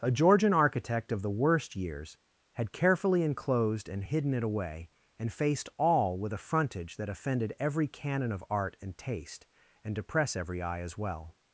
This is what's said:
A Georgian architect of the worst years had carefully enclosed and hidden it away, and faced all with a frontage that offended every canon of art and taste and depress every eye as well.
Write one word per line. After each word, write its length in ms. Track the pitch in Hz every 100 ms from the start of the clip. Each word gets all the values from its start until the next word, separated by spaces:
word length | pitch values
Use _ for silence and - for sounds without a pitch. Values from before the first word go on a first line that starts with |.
A 60 | 123
Georgian 420 | 123 170 202 208
architect 600 | 175 147 - - 117 -
of 100 | 107
the 80 | 104
worst 460 | 101 143 165 -
years 420 | 98 90 73 78 - _ _ _
had 180 | - 113
carefully 500 | - 180 180 196 180
enclosed 680 | 156 135 - 123 110 110 -
and 160 | 98
hidden 320 | 95 156 143
it 100 | 127
away, 460 | 113 104 87 78 85 _ _ -
and 140 | 113
faced 340 | - 147 143 - -
all 400 | 160 160 98 92
with 140 | 104
a 60 | 104
frontage 580 | - 160 147 95 85 -
that 140 | 104
offended 440 | 98 139 127 110 -
every 260 | 147 151 147
canon 460 | - 143 139 123
of 120 | 98 -
art 280 | 104 95 -
and 180 | 98 -
taste 480 | - 101 80 - - _ _ _
and 100 | 110
depress 440 | 104 - 160 143 -
every 240 | 85 90
eye 180 | 87 87
as 180 | 87 92
well. 380 | 104 82 80 - _